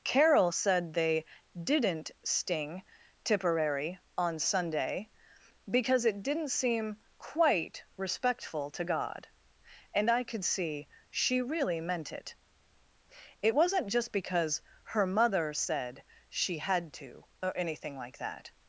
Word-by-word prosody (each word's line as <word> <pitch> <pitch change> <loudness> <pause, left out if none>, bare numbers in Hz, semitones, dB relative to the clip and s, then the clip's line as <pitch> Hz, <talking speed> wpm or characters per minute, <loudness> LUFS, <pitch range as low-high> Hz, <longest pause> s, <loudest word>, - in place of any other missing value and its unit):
Carol 285 - +6
said 175 -2 +2
they 160 -1 +2 0.4
didn't 190 - +1
sting' 165 +1 -1 0.4
Tipperary' 165 -5 +1 0.2
on 170 -2 0
Sunday 175 +3 0 0.6
because 250 0 +3
it 205 -3 +2
didn't 295 +3 -1
seem 225 -5 0 0.2
quite 300 - +2
respectful 190 - -2
to 175 - -4
God, 175 - -3 0.7
and 210 +3 +3
I 240 +2 +4
could 230 -4 -6
see 155 -6 -1 0.2
she 255 0 +2
really 250 - -1
meant 170 -2 -3
it. - - -9 1.1
It 220 +2 +4
wasn't 345 - +3
just 240 +2 0
because 175 -5 0 0.2
her 205 -3 +1
mother 190 -6 +2
said 140 -5 -2 0.2
she 175 -4 0
had 175 -2 -1
to 135 -4 -14 0.2
or 185 - -2
anything 155 -5 -4
like 125 -1 -10
that. - - -7
185 Hz, 120 wpm, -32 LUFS, 160-235 Hz, 1.1 s, Carol